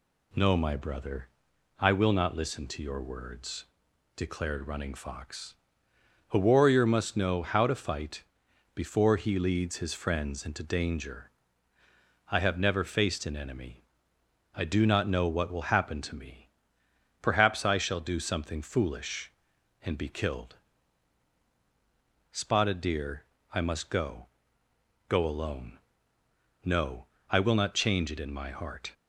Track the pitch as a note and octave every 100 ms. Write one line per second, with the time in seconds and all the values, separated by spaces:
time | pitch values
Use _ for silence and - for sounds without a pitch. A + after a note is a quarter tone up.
0 | _ _ _ - G2 F2+ D#2 C#2 D2+ C#2+
1 | C#2 C2+ - _ _ _ _ _ G2 G2
2 | A2 G2 F2 D#2+ D#2 - C#2+ - C#2+ C#2
3 | B1+ B1+ B1 A#1+ - - - _ _ _
4 | _ - E2 - D#2+ D2 C2+ D2 C#2+ C2+
5 | - B1+ C2 - - - _ _ _ _
6 | _ _ _ G#2+ G2 C3+ C#3+ C3 A#2 A2+
7 | - G#2+ F#2 F2+ E2 G#2+ A#2+ B2+ - D2
8 | D2+ - _ _ _ _ _ - E2+ G#2+
9 | G#2+ G#2+ A2 F#2+ F2+ F2+ F2 - E2 -
10 | - E2 D2 C#2+ D2+ D2+ D#2 F2 E2+ E2
11 | - B1+ - _ _ _ _ _ _ _
12 | _ _ - F#2+ F#2 F2 G2+ F#2+ F2+ -
13 | G2+ - E2+ D2 C2+ B1+ B1+ B1 _ _
14 | _ _ _ _ _ - E2 G2 A2 G2+
15 | G2 F#2 F2 E2 F2 F2 - G2+ - D2+
16 | - D2 C2 - _ _ _ _ _ _
17 | _ _ - F2+ A2 - G#2 G2 - F2
18 | E2 E2+ - E2+ D2+ D#2+ - C3 F2+ C2
19 | - - - _ _ _ _ _ - D2
20 | C#2+ - F2+ B1+ B1 - _ _ _ _
21 | _ _ _ _ _ _ _ _ _ _
22 | _ _ _ - - G#2+ G#2 F2+ F2 D#2
23 | C#2+ D2 _ _ _ F#2 E2 E2 - F#2+
24 | D2 A#1 - _ _ _ _ _ _ _
25 | _ G2 D#2+ D2+ D#2 C2+ A#1+ - _ _
26 | _ _ _ _ _ _ F2+ F2 C#2+ B1
27 | - _ _ F#2+ G2+ A2+ G2+ - A2+ F#2
28 | D2+ - C#2+ C#2 C2+ C2+ D2+ - - _